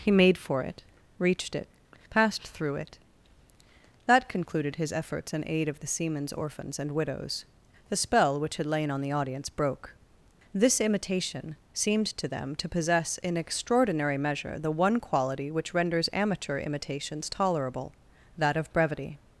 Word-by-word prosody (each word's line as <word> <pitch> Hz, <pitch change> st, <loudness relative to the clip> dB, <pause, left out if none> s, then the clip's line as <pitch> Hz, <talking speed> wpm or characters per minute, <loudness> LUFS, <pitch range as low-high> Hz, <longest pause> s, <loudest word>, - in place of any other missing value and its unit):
He 210 Hz, -, +3 dB
made 185 Hz, -2 st, +9 dB
for 135 Hz, -6 st, -2 dB
it, -, -, -9 dB, 0.4 s
reached 180 Hz, 0 st, +1 dB
it, -, -, -5 dB, 0.4 s
passed 220 Hz, -1 st, +3 dB
through 145 Hz, -3 st, -4 dB
it. -, -, -9 dB, 1.1 s
That 250 Hz, +1 st, +8 dB
concluded 160 Hz, -, -3 dB
his 160 Hz, -3 st, -2 dB
efforts 160 Hz, 0 st, -5 dB
in 155 Hz, -1 st, -4 dB
aid 160 Hz, -1 st, 0 dB
of 150 Hz, 0 st, -7 dB
the 155 Hz, -, -12 dB
Seamen's 150 Hz, -2 st, -2 dB
Orphans 145 Hz, -2 st, -7 dB
and 145 Hz, +1 st, -4 dB
Widows. 155 Hz, -3 st, -3 dB, 0.4 s
The -, -, -1 dB
spell 140 Hz, 0 st, +4 dB
which 155 Hz, +1 st, -3 dB
had 165 Hz, -, -2 dB
lain 155 Hz, 0 st, 0 dB
on 135 Hz, 0 st, -2 dB
the 140 Hz, 0 st, -3 dB
audience 140 Hz, -1 st, -2 dB
broke. 145 Hz, -3 st, -3 dB, 0.6 s
This 250 Hz, +4 st, +6 dB
imitation 185 Hz, -6 st, -1 dB, 0.2 s
seemed 215 Hz, 0 st, +2 dB
to 150 Hz, -, -3 dB
them 135 Hz, +1 st, -6 dB
to 180 Hz, -, -3 dB
possess 170 Hz, -1 st, +1 dB
in 175 Hz, -2 st, -2 dB
extraordinary 165 Hz, -, +2 dB
measure 145 Hz, 0 st, -2 dB
the 155 Hz, +1 st, -1 dB
one 190 Hz, +9 st, +3 dB
quality 135 Hz, -, -1 dB
which 160 Hz, +2 st, -3 dB
renders 170 Hz, -1 st, +3 dB
amateur 190 Hz, -8 st, 0 dB
imitations 150 Hz, +1 st, -5 dB
tolerable, 140 Hz, -9 st, -1 dB, 0.4 s
that 150 Hz, -2 st, +2 dB
of 160 Hz, -1 st, -3 dB
brevity. 150 Hz, -3 st, 0 dB
155 Hz, 160 wpm, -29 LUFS, 145-180 Hz, 1.1 s, made